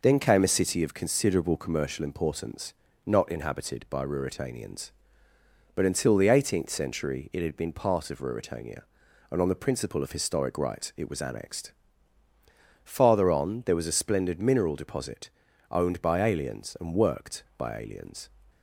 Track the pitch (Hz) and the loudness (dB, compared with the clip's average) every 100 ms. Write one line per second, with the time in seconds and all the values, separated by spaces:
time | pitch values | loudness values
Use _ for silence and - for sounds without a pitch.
0 | - 139 123 101 95 - 90 85 80 - | 6 4 6 6 6 2 0 0 -2 -4
1 | 87 - 107 92 85 80 - 80 71 - | -4 0 2 2 2 0 0 -2 -2 -4
2 | 73 - 80 76 57 - - _ _ _ | -6 -2 -2 -2 -10 -10 -14 _ _ _
3 | - 104 - 82 76 64 - 58 - 67 | 2 2 2 -4 -4 -6 -8 -10 -6 -6
4 | 69 71 67 - 65 60 50 50 - _ | -2 -4 -4 -6 -10 -10 -12 -12 -14 _
5 | _ _ _ _ _ _ _ - 95 92 | _ _ _ _ _ _ _ 2 2 4
6 | 120 101 98 135 139 90 - - 69 - | 4 6 8 6 4 -4 -4 -4 -4 -4
7 | 71 65 71 87 85 - 85 - 101 87 | -6 -6 -6 -4 -4 -4 -6 -4 -2 -2
8 | - 67 67 58 - 60 58 - _ _ | -4 -8 -6 -6 -8 -10 -10 -14 _ _
9 | _ _ _ 87 90 90 - 127 - 73 | _ _ _ 0 0 2 -2 -2 -2 -2
10 | 67 78 - 82 65 76 67 50 - - | -4 -4 -2 -2 -2 -2 -4 -4 -12 -10
11 | 76 71 65 60 - - - _ _ _ | -8 -6 -8 -8 -10 -12 -14 _ _ _
12 | _ _ _ _ _ _ _ _ - - | _ _ _ _ _ _ _ _ -14 4
13 | 123 104 90 76 78 113 117 85 82 - | 6 8 4 4 0 -4 0 0 2 -2
14 | - 98 90 82 113 131 87 71 71 71 | 0 0 0 0 2 4 2 -2 -6 -8
15 | 64 - - _ _ _ _ 87 90 87 | -8 -12 -18 _ _ _ _ 0 0 2
16 | 82 85 110 87 67 50 - - 85 87 | 0 2 2 0 -4 -8 -14 -10 -4 2
17 | 104 67 - - _ - 60 53 53 50 | 2 2 -10 -16 _ -8 -6 -6 -10 -12
18 | 50 - - _ _ _ | -14 -16 -18 _ _ _